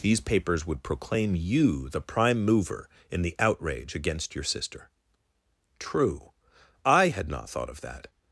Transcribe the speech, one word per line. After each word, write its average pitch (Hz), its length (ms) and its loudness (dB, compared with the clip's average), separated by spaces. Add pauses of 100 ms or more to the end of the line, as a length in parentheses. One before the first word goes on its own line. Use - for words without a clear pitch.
These 110 200 2
papers 87 440 0
would 80 160 -2
proclaim 107 540 0
you 85 520 2
the 76 140 -6
prime 117 420 2
mover 107 460 2 (220)
in 87 100 0
the 85 160 -2
outrage 76 560 0
against 80 400 -4
your - 100 -6
sister." - 460 -6 (880)
"True! 113 540 0 (520)
I 170 260 6
had 95 200 -4
not 57 220 -8
thought 60 200 -6
of 60 120 -14
that. - 260 -12 (260)